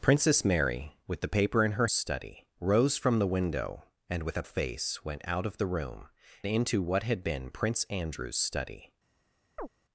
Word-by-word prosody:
Princess 145 +2 +6
Mary, 75 -6 +1
with - - -6
the - - -1
paper 105 +2 +3
in 110 -1 +2
her 115 +3 +3
study, - - -2
rose 115 +10 +4
from 125 -4 +3
the 100 - +3
window 90 -4 -2 0.3
and 85 -2 -3
with 80 - -5
a - - -2
face - - -3
went 75 -2 -6
out 90 +4 -2
of 100 - -12
the 105 - 0
room 80 -9 -5 0.4
into 110 0 +2
what 95 +3 0
had 115 -5 -2
been 65 -2 -4
Prince 110 +1 0
Andrew's 80 -10 -4
study. - - -2
95 Hz, 170 wpm, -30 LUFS, 80-110 Hz, 0.4 s, Princess